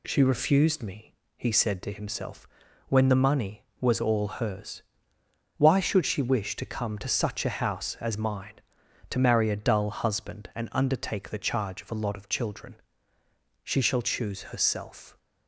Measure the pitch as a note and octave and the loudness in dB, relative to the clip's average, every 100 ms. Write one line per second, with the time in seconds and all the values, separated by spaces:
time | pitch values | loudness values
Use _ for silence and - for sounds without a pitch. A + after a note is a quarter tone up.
0 | - - C3 B2+ - C#3 D#3 - G#2 G2 | -2 2 4 2 2 4 4 0 -6 -10
1 | - _ _ _ A#2+ A2 A2 F#2+ - G2 | -16 _ _ _ 0 0 0 -2 -6 -6
2 | G#2+ - G2 - - _ _ _ _ C3+ | -8 -6 -8 -10 -20 _ _ _ _ 4
3 | C3 C3 C3+ D3 G2 G#2+ _ _ B2 A2+ | 6 6 4 2 -2 -8 _ _ 2 2
4 | A2+ G#2+ G#2 - A2 F#2 - - _ _ | 2 0 0 -2 -4 -4 -12 -16 _ _
5 | _ _ _ _ _ _ D3 F#3+ - F#3+ | _ _ _ _ _ _ 6 6 4 2
6 | - - B2 B2+ - - - - A#2 G#2 | 2 -2 2 0 0 -8 -8 -4 -4 -4
7 | B2+ - C#3+ - B2+ - A#2 F2+ - - | -4 -2 -2 -2 -4 -2 -2 -2 -8 -6
8 | A#2 G#2 A2 G2+ F#2+ - _ _ _ _ | -4 -2 -2 -4 -10 -20 _ _ _ _
9 | - B2+ B2+ A#2 A2 G#2 A2+ G#2+ G#2 - | -4 2 4 4 4 2 2 2 2 0
10 | A2 G#2+ - F#2+ - - A#2 B2+ C3+ B2+ | -2 -2 -8 -12 -10 -8 -4 -2 0 -2
11 | - G#2 - G#2+ - A2+ G2+ F#2 - A2 | -4 -6 -6 -6 -2 -2 -4 -8 -8 -4
12 | G#2 G2 - - A2+ G#2 - - _ _ | -2 -4 -6 -4 -4 -6 -14 -18 _ _
13 | _ _ _ _ _ _ - C#3+ - B2 | _ _ _ _ _ _ -2 0 2 0
14 | - - G#2+ G2 - G#2 - F#2+ F#2+ - | -2 -4 -4 -6 -10 -4 -2 -4 -10 -16
15 | - _ _ _ | -20 _ _ _